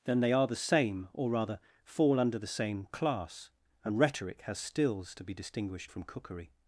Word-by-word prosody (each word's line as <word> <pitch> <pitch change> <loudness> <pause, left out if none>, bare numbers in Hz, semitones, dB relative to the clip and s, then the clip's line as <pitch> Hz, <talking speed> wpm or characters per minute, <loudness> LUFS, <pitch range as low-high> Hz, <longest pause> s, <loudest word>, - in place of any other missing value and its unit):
Then 125 -1 +3
they 120 0 +4
are 135 +1 +5
the 115 - -4
same, 105 - +2
or 135 -4 -2
rather 110 -3 -1 0.3
fall 140 -4 +4
under 120 -2 +2
the 105 - -9
same 105 -1 -3
class, - - -3 0.3
and 110 +1 -1
rhetoric 145 -12 +2
has - - -6
stills 110 -12 -1
to - - -13
be 100 - -8
distinguished 95 -3 -7
from - - -10
cookery. 85 -2 -12
110 Hz, 190 wpm, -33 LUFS, 100-125 Hz, 0.3 s, are